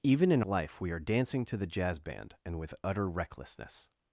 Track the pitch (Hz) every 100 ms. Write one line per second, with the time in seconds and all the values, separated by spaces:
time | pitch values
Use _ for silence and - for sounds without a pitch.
0 | 143 139 185 147 98 98 76 - 90 82
1 | 76 113 127 135 117 107 92 95 90 80
2 | 73 53 52 - - 82 80 - 95 98
3 | 98 85 85 - 64 - - - - _
4 | _